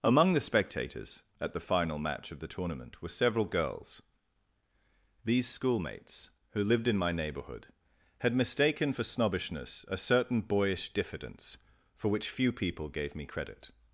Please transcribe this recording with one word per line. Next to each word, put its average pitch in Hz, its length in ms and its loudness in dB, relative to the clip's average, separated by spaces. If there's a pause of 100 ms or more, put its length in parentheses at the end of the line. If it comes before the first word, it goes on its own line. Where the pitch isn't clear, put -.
Among 151 300 6
the 151 80 4
spectators - 800 -2 (180)
at 78 140 -2
the 82 60 -2
final 82 400 2
match 76 320 -4
of 76 80 -12
the 78 80 -8
tournament 76 560 -8
were 85 80 -6
several 117 340 2
girls. 78 580 -2 (1200)
These 120 240 2
schoolmates, 101 800 -2 (200)
who 104 120 0
lived 113 240 4
in 107 100 4
my 87 140 2
neighborhood, 73 560 -6 (520)
had 120 140 2
mistaken 143 600 2
for 123 160 -2
snobbishness 87 840 -2
a 95 100 -2
certain 123 440 2
boyish 98 480 0
diffidence - 720 -6 (360)
for - 140 -2
which 104 200 0
few 127 220 2
people 82 380 -4
gave 73 260 -4
me 73 100 -6
credit. - 460 -8 (240)